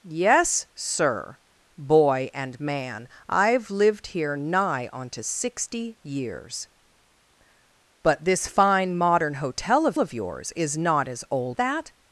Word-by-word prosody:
"Yes, 190 - +4
sir. - - -1 0.4
Boy 140 -3 +4
and 135 -2 -8
man, 130 -5 -6 0.2
I've 225 +4 +3
lived 210 +1 +2
here 150 -5 -3
nigh 160 -3 0
onto 125 -2 -10
sixty 230 - -4
years." 140 -5 -8 1.3
"But 155 - +2
this 185 0 +2
fine 190 -3 +3
modern 170 -4 +2
hotel 225 - +1
of 295 +1 +1
of - - -1
yours - - -7
is 155 -3 -3
not 155 -5 +1
as 125 -2 -9
old 125 -2 -3
that?" 285 +6 -2
160 Hz, 125 wpm, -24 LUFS, 135-200 Hz, 1.3 s, Yes